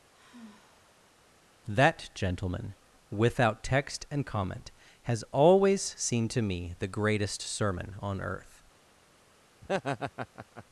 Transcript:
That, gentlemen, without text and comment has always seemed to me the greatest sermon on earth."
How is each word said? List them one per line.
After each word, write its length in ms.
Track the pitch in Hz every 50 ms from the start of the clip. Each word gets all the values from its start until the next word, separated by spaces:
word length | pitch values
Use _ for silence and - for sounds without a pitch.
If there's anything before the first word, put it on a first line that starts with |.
| _ _ _ _ - - - 240 226 214 208 214 - - _ _ _ _ _ _ _ _ _ _ _ _ _ _ _ _ _ _ _
That, 420 | - 107 107 139 160 165 - - - -
gentlemen, 640 | - 101 92 90 - 98 90 90 - - 104 98 _ _ _ _ _ _ _
without 540 | - 101 113 120 - - 123 110 110 - -
text 420 | - 127 139 143 - - - - -
and 140 | 147 143 131
comment 460 | - - 107 95 90 90 123 - - - - - - - _ _
has 200 | - 120 104 - -
always 640 | - 135 147 170 190 196 196 196 196 196 - - -
seemed 340 | - - - 123 117 113 110
to 100 | - 127
me 340 | 110 101 92 87 87 87 87 -
the 80 | 107
greatest 560 | 95 92 107 104 107 107 101 104 95 - -
sermon 540 | - - - - 110 101 92 90 - - 95 101
on 220 | 101 101 98 95
earth." 400 | 92 95 95 98 - - - - - - _ _ _ _ _ _ _ _ _ _ _ _ _ _ _ _ _ _ - - 190 180 - 143 131 107 143 131 _ - 123 _ _ - 117 _ _ 117 - _